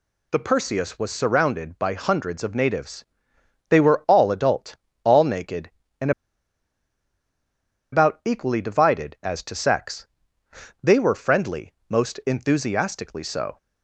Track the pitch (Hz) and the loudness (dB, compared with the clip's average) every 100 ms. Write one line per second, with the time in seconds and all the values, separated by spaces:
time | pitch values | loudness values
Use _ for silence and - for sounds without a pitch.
0 | _ _ _ 156 - 262 - 98 87 - | _ _ _ -6 0 -2 0 -4 -4 -6
1 | 107 - 123 131 156 87 80 85 95 92 | -8 -4 0 2 0 -2 -10 -6 -6 -4
2 | - 190 90 85 107 117 131 90 67 - | -2 -2 -2 -6 -6 -2 -2 -2 -8 -18
3 | _ _ _ _ _ _ _ 160 147 151 | _ _ _ _ _ _ _ 4 6 2
4 | - 190 104 101 135 104 - - _ _ | 4 4 4 2 0 0 -6 -20 _ _
5 | 117 131 156 95 87 87 80 _ _ _ | 4 4 4 -2 -6 -10 -10 _ _ _
6 | 139 - _ _ _ _ _ _ _ _ | -4 -4 _ _ _ _ _ _ _ _
7 | _ _ _ _ _ _ _ _ _ 156 | _ _ _ _ _ _ _ _ _ 2
8 | 156 - 220 240 127 117 104 104 160 101 | 2 0 -6 -4 -2 -2 -2 2 2 2
9 | 73 - 95 87 - - 139 98 - - | -6 -10 -8 -8 -8 -4 0 0 -2 -16
10 | - _ _ _ _ - - _ 139 240 | -18 _ _ _ _ -20 -20 _ 2 4
11 | 190 101 - 156 139 82 53 _ _ 113 | 4 0 0 0 0 -8 -10 _ _ 0
12 | 123 - - 127 - 147 135 101 185 - | 0 -4 -4 -2 0 0 0 -2 -4 -8
13 | - 82 - - 52 - _ _ | -12 -12 -8 -6 -8 -10 _ _